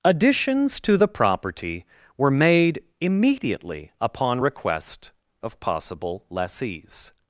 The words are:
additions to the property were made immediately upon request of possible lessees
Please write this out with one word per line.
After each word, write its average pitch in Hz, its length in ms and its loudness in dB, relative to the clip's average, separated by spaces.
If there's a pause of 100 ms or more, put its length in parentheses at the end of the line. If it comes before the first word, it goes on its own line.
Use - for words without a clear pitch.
additions 262 760 2
to 202 180 2
the 202 120 4
property 90 760 -2 (320)
were 139 140 2
made 165 520 4 (200)
immediately 175 960 -2
upon 123 400 -2
request - 720 -4 (320)
of - 180 -10
possible 87 680 -6
lessees 90 840 -8 (180)